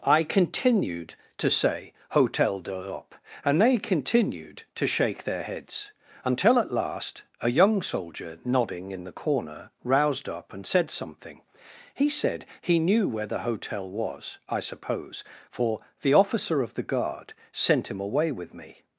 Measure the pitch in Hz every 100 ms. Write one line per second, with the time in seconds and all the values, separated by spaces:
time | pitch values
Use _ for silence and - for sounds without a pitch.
0 | 143 151 160 196 180 - 254 226 107 85
1 | 82 - _ - 143 - 120 87 95 _
2 | _ 147 123 - 120 98 90 92 98 73
3 | - - - - 147 151 233 254 - 170
4 | 127 240 175 90 78 - - - 135 -
5 | 123 95 - 92 104 92 71 - - _
6 | _ - 127 127 190 254 - 120 80 87
7 | - - - _ 120 123 202 214 - 101
8 | 85 - 85 82 123 127 107 90 95 95
9 | 90 - - 135 80 76 104 _ 123 135
10 | 151 135 - 87 - 101 98 185 160 -
11 | 85 76 82 73 _ _ - - - -
12 | 294 - 123 82 - - - 170 165 220
13 | 180 110 107 104 104 113 - 107 95 101
14 | 98 69 - - - 110 - 92 - 104
15 | 71 - - - - - 117 110 - _
16 | 123 147 202 226 - 151 117 - 120 131
17 | 90 73 - - - - - 143 - 98
18 | 101 127 165 107 85 87 80 - _